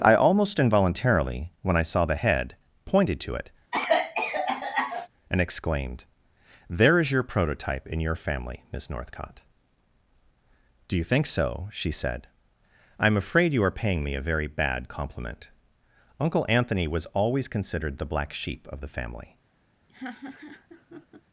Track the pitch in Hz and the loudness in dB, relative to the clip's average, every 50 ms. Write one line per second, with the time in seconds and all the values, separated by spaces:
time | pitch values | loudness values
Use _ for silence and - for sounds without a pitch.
0 | - 110 113 104 123 156 190 208 208 196 - - 139 117 104 104 95 90 85 - | 8 8 8 8 6 6 6 4 2 2 2 2 4 6 6 6 4 4 2 2
1 | - 127 110 82 67 65 62 64 78 85 _ _ - 92 87 82 80 - - 92 | 2 2 4 4 2 0 -4 -6 -8 -10 _ _ -2 2 2 2 2 2 2 2
2 | 85 78 78 76 - 113 80 65 62 62 - _ _ _ _ _ _ - - 196 | 2 2 0 0 2 2 2 2 -2 -6 -10 _ _ _ _ _ _ 2 2 4
3 | 190 123 80 - - - 60 58 - - _ _ _ _ - - - - 659 - | 4 4 0 -4 -4 -6 -6 -8 -8 -10 _ _ _ _ -6 -4 2 2 2 2
4 | - - - - 415 - - - - - 262 - - - - - - - - - | 2 -2 -4 -6 -6 -4 -4 -4 -4 -4 -4 -6 -6 -6 -4 -4 -4 -4 -6 -10
5 | - - _ _ _ _ - 90 90 - - - - 85 78 71 67 64 65 - | -10 -12 _ _ _ _ 0 0 0 2 0 -2 0 -2 -2 -2 -4 -6 -10 -12
6 | - _ _ _ _ _ _ _ _ _ - - _ - 90 85 113 139 170 175 | -14 _ _ _ _ _ _ _ _ _ -20 -20 _ -10 2 4 4 6 6 4
7 | 160 131 135 131 127 - - 107 87 76 71 - - - 69 67 - - 80 80 | 2 2 0 0 -2 0 0 0 0 0 -2 -4 -4 -6 -6 -6 -6 -6 -4 -2
8 | 80 80 80 - - 82 73 65 62 62 64 - _ _ - 73 - - 71 60 | 0 -2 -2 -4 -4 -4 -4 -4 -6 -8 -12 -12 _ _ -8 -8 -8 -6 -8 -10
9 | - - - - - - - - _ _ _ _ _ _ _ _ _ _ _ _ | -10 -12 -12 -14 -14 -14 -14 -20 _ _ _ _ _ _ _ _ _ _ _ _
10 | _ _ _ _ _ _ _ _ _ _ _ _ _ _ _ _ _ - 98 87 | _ _ _ _ _ _ _ _ _ _ _ _ _ _ _ _ _ -2 -2 -2
11 | 82 - 120 143 147 - - - 76 62 60 - 92 107 - - - 85 73 - | 0 2 0 2 2 0 0 0 0 0 -2 -6 -10 -10 -8 -4 -4 -2 -2 -2
12 | - 65 58 58 - _ _ _ _ _ _ _ _ _ _ _ _ _ _ - | -2 -4 -4 -6 -10 _ _ _ _ _ _ _ _ _ _ _ _ _ _ 0
13 | - 107 107 101 92 - - 165 175 170 143 120 98 92 - - - 107 92 80 | 2 4 4 2 0 2 2 2 2 4 2 4 2 2 0 0 -2 0 0 0
14 | 71 71 69 69 69 80 80 78 76 73 73 - 78 69 64 62 64 - - - | 0 -2 -4 -4 -2 -2 -2 -2 -2 -4 -2 -2 -2 -2 -2 -4 -8 -10 -8 -8
15 | 73 73 - - 60 57 - - - - _ _ _ _ _ _ _ _ _ _ | -8 -8 -8 -10 -10 -10 -10 -14 -18 -20 _ _ _ _ _ _ _ _ _ _
16 | _ _ _ - 160 165 160 175 - - 113 120 120 - 110 92 85 76 80 82 | _ _ _ -4 -2 0 0 0 2 4 4 4 4 2 0 0 0 2 0 -2
17 | 82 - - 98 101 117 127 139 127 - - 107 95 - - 82 76 76 69 67 | -2 -2 -2 0 0 2 0 -2 -4 -2 -4 -4 -4 -2 -4 -2 -2 -4 -4 -6
18 | 76 71 78 73 73 73 - - - - 65 - - - - 69 71 71 - 67 | -6 -4 -2 -4 -4 -4 -6 -8 -6 -6 -8 -10 -12 -14 -12 -12 -12 -10 -10 -10
19 | 60 58 58 57 - - _ _ _ _ _ _ _ _ _ _ _ _ _ - | -8 -8 -10 -12 -16 -18 _ _ _ _ _ _ _ _ _ _ _ _ _ -14
20 | 254 247 233 - 269 277 277 - 311 - - - _ _ 339 339 _ _ 339 320 | -14 -14 -12 -12 -16 -16 -16 -16 -20 -20 -20 -20 _ _ -20 -20 _ _ -20 -20
21 | _ _ - 311 _ _ | _ _ -20 -20 _ _